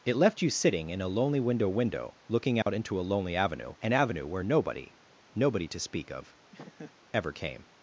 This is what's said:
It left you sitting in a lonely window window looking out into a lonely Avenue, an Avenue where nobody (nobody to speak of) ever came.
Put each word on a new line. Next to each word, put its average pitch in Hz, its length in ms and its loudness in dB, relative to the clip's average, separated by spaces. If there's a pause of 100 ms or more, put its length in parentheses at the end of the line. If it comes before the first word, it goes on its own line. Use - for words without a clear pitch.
It 120 120 0
left 180 260 4
you 170 80 4
sitting 87 400 2
in 92 100 -4
a 95 80 -2
lonely 131 320 2
window 117 300 2
window 92 460 -2 (120)
looking 117 300 2
out 104 160 2
into 104 260 -2
a 90 60 -2
lonely 92 300 0
Avenue, 76 480 -2
an 113 100 2
Avenue 113 320 2
where 90 180 -4
nobody 98 540 0 (400)
(nobody 107 320 2
to 87 120 -10
speak - 300 -6
of) 65 280 -12 (760)
ever 85 200 -2
came. 71 340 -10 (160)